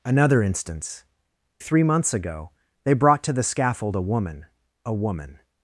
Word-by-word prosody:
Another 135 0 +4
instance. 85 -6 -5 0.5
Three 160 +1 +2
months 160 -1 +2
ago, 85 -6 -7 0.3
they 140 - +2
brought 145 +1 +5
to 155 - -1
the 125 -2 -1
scaffold 110 -4 -1
a 95 - -2
woman 90 -7 -4 0.4
(a 115 - -6
woman!). 90 -10 -6
110 Hz, 150 wpm, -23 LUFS, 90-140 Hz, 0.5 s, brought